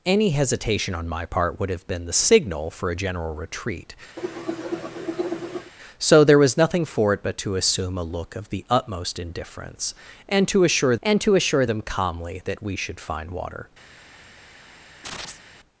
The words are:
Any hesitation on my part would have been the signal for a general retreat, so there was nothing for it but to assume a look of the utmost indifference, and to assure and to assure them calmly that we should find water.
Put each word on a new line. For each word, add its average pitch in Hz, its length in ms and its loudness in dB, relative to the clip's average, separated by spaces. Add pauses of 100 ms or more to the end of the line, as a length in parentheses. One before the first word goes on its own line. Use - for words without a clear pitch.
Any 202 260 4
hesitation 117 640 0
on 85 120 -4
my 82 180 -4
part 87 340 0
would 98 100 -2
have 90 160 -6
been 87 200 -6
the 85 80 -6
signal 85 580 4
for - 180 -6
a 85 60 -2
general 90 400 -4
retreat, - 580 -8 (2000)
so 151 260 6
there 143 140 8
was 139 180 6
nothing 165 300 2
for 104 260 2
it 95 100 0
but 98 160 -6
to 98 180 -4
assume 92 420 -2
a 87 40 -4
look 82 320 -8
of 104 140 -10
the 98 220 -6
utmost 98 480 -2
indifference, - 760 -10 (340)
and 196 220 2
to 190 160 6
assure 131 360 4
and 208 200 2
to 202 140 4
assure 143 300 4
them 107 160 -2
calmly 87 640 -4
that - 160 -6
we 98 140 -4
should - 240 -8
find 80 320 -8
water. - 380 -10 (2000)